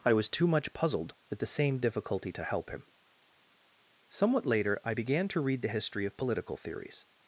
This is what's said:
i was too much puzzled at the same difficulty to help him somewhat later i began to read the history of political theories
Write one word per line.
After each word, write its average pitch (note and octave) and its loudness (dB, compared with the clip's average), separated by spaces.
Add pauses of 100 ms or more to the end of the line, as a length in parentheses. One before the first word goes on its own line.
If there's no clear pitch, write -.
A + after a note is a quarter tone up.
i A#2+ 6
was A2 4
too - 4
much D#3 2
puzzled G2 0 (180)
at G#2 -4
the A2+ -2
same C#3 0
difficulty G#2 0
to E2+ -6
help E2+ -4
him - -10 (1200)
somewhat A#3 2
later G#2 2
i A#2 -2
began C3 0
to E3+ -2
read C3+ 0
the A#2+ -2
history G#2 -2
of G2 -4
political G2+ -2
theories - -10 (240)